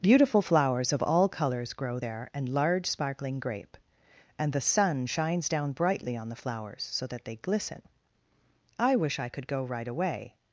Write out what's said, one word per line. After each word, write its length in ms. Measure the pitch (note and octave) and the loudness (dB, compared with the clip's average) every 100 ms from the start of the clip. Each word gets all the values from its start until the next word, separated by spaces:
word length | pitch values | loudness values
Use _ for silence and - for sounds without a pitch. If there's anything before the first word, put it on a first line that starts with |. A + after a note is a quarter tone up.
Beautiful 400 | F3+ C4 C#4 G#3 | 8 8 8 4
flowers 500 | - D#3+ C#3 B2+ B2+ | 4 4 4 2 0
of 120 | D3 | 0
all 260 | - E3+ G3 | 2 4 4
colors 440 | - C#3+ B2 A#2+ | 2 -2 0 -6
grow 260 | - B2+ B2 | -6 -4 -4
there 340 | A#2+ A2 A#2+ | -4 -6 -8
and 140 | C#3+ B2+ | -6 -2
large 400 | C#3 D#3 F3+ F3 | 0 2 0 -2
sparkling 540 | - C#3 C3+ C#3 C3+ | -4 -4 -4 -6 -4
grape, 360 | B2+ G#2 - - _ _ _ - _ - | -4 -6 -10 -20 _ _ _ -20 _ -2
and 140 | D3 | 0
the 80 | C#3 | 0
sun 460 | - - G3 C#3 B2+ | 2 2 2 2 -2
shines 420 | - D#3+ F3 D#3 | -2 0 -2 0
down 240 | D#3 D3 | -2 -2
brightly 420 | C3 F3 G3 B2 | 0 0 0 -4
on 140 | A#2+ A2+ | -6 -6
the 80 | A#2 | -6
flowers 500 | C3 A2+ G#2+ - - | -6 -6 -8 -10 -8
so 160 | - C3 | -6 -6
that 180 | B2 | -8
they 100 | - | -10
glisten! 480 | A2+ - G#3 - - _ _ _ _ _ _ _ _ _ - | -8 -2 -2 -2 -12 _ _ _ _ _ _ _ _ _ -2
I 160 | B3 | 2
wish 240 | C4 D3+ - | 4 2 -2
I 80 | B2 | -6
could 220 | - B2 | -8 -4
go 160 | C3+ | -4
right 240 | B2+ A#2+ A#2 | -2 -4 -4
away!' 460 | B2+ F#3 A2 G#2+ _ _ | -2 -2 -2 -8 _ _